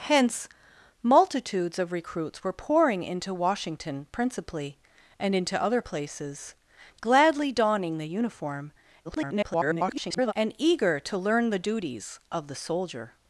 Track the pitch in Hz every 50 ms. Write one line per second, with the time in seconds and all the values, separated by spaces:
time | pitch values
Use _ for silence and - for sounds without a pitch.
0 | - - 302 277 254 240 - - - - - _ _ - - - - _ _ _
1 | - 233 262 311 381 370 - 262 - - - 185 175 175 165 185 180 170 180 175
2 | 165 - - 175 160 147 - - - 185 185 - - - 302 320 330 277 208 180
3 | 165 - 180 180 - 196 190 175 175 180 202 196 - 180 160 151 - 160 139 139
4 | 143 _ - - 240 254 - - 165 - - 156 143 139 139 _ _ _ _ _
5 | _ _ _ - 196 196 196 185 180 - 190 - 170 202 240 240 - - - 156
6 | 147 147 - - 147 143 143 - - - - _ _ _ _ - - - _ _
7 | - 220 254 269 302 320 302 285 302 277 233 247 226 214 214 202 185 165 160 156
8 | 156 156 170 208 240 220 - - 165 147 143 143 143 147 _ _ _ _ _ _
9 | _ 165 - 311 - - - 208 202 - - 165 175 147 165 165 175 190 - -
10 | - 180 - - 254 220 - - 220 220 - - 262 330 349 285 226 180 156 139
11 | - - - 185 185 208 220 233 233 233 208 185 175 208 220 226 185 147 123 107
12 | - - - - _ _ - 170 147 143 135 - - - 160 180 190 160 - 120
13 | 113 113 _ _ _